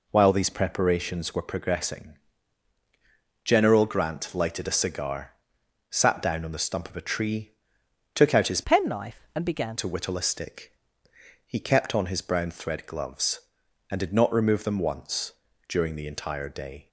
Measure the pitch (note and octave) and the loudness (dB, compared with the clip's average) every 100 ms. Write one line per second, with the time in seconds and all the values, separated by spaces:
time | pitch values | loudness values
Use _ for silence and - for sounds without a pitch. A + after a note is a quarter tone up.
0 | _ G#2 G2 F#2+ F#2 - F#2+ - F2+ F2 | _ 6 6 6 0 -2 -2 2 2 2
1 | - F2 E2 E2+ - F#2 F#2 F2 - - | -2 -6 -4 -6 -4 -6 -2 -2 -2 -10
2 | D2 - _ _ _ _ _ _ _ _ | -14 -20 _ _ _ _ _ _ _ _
3 | _ _ _ _ - A2+ A2 A2 G#2+ G2 | _ _ _ _ 4 6 8 6 6 0
4 | D#2+ D#2+ - F#2 E2+ - F#2 - G2 - | -2 -4 -8 -2 -2 -2 -4 -2 -2 -4
5 | C#2+ C#2 - _ _ _ _ _ _ - | -6 -6 -10 _ _ _ _ _ _ 0
6 | B2 - F#2 D#2+ E2 D#2 - F2 E2+ E2+ | 0 2 -4 -2 -6 -8 -6 -6 -6 -12
7 | - - A2 A2 G#2+ _ _ _ _ _ | -8 -4 -4 -4 -8 _ _ _ _ _
8 | _ - C#3+ A#2 - F#2 - G4 D#4+ G#2+ | _ 4 6 6 4 -2 2 2 2 -4
9 | G#2 - _ D#3 F3 D#3 A2+ A2+ F#2+ E2+ | -8 -14 _ -6 -4 -4 -4 -4 -4 -4
10 | - F2+ - - - - - _ _ _ | -4 -4 -4 -4 -10 -12 -20 _ _ _
11 | _ _ - _ _ A2+ - C3+ - G#2+ | _ _ -20 _ _ -8 2 2 2 -4
12 | F#2 F#2 - F2+ E2+ - - D#2 - D#2+ | -2 -6 -2 -2 -2 -6 -8 -8 -8 -8
13 | C2+ C#2 - - _ _ _ _ _ F#2+ | -8 -6 -6 -6 _ _ _ _ _ -4
14 | F2+ G#2 A#2 A2+ A2 G#2+ - G2+ D#2+ D2+ | 0 2 4 4 2 0 0 -2 -2 -4
15 | - - - _ _ _ - F2+ E2 D2+ | -8 -8 -8 _ _ _ -6 -2 -2 -4
16 | D2 C#2+ D#2+ D2 C#2+ C#2+ C#2 C#2 _ | -8 -8 -8 -6 -8 -10 -12 -14 _